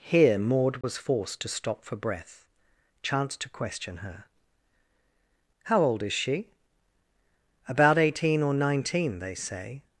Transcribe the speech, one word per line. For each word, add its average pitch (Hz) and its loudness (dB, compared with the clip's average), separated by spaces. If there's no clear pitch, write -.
Here 143 6
Maud 127 0
was 127 -8
forced 113 -4
to - -8
stop - -8
for - -8
breath, 104 -8
chance 139 -4
to - -10
question - -10
her. 98 -14
"How 214 4
old 113 2
is 101 -4
she?" 156 -4
"About 151 6
eighteen 156 2
or 143 2
nineteen, 143 0
they 92 -8
say." 107 -10